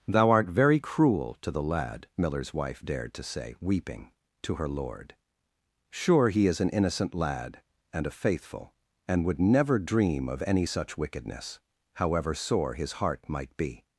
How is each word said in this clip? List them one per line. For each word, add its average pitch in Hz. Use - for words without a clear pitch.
"Thou 110
art 110
very 135
cruel 101
to 85
the 73
lad," 73
miller's 71
wife 69
dared 62
to -
say, 60
weeping, 87
to 90
her 78
lord. 65
"Sure 143
he 101
is 85
an 104
innocent 98
lad 71
and 78
a 73
faithful, -
and 87
would 85
never 131
dream 85
of 69
any 95
such 82
wickedness, 64
however 82
sore 76
his 71
heart -
might 69
be." 67